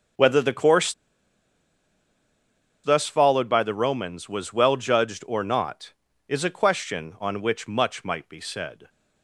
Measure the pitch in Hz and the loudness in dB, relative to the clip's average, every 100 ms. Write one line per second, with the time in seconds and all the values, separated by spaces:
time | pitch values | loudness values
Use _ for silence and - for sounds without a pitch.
0 | _ - 131 139 131 120 151 170 - - | _ 4 4 6 0 2 4 4 2 -8
1 | _ _ _ _ _ _ _ _ _ _ | _ _ _ _ _ _ _ _ _ _
2 | _ _ _ _ _ _ _ _ 143 147 | _ _ _ _ _ _ _ _ 2 2
3 | - 156 143 135 120 117 107 104 127 131 | 2 4 4 4 2 0 0 -2 -2 -2
4 | 92 87 - 101 87 107 127 135 120 117 | -6 -10 -8 -8 -4 2 2 2 0 2
5 | 113 98 - 107 101 123 78 - - _ | 2 -6 -6 -6 -2 -2 -4 -10 -20 _
6 | _ _ - 139 170 - 202 180 - 92 | _ _ -8 -4 -4 0 0 0 -6 -10
7 | 80 87 101 101 110 110 - 107 120 - | -10 -8 -6 -4 -4 -4 -6 -2 -2 -4
8 | 95 82 _ 80 - - 78 60 71 _ | -10 -10 _ -16 -12 -10 -10 -14 -20 _
9 | _ _ | _ _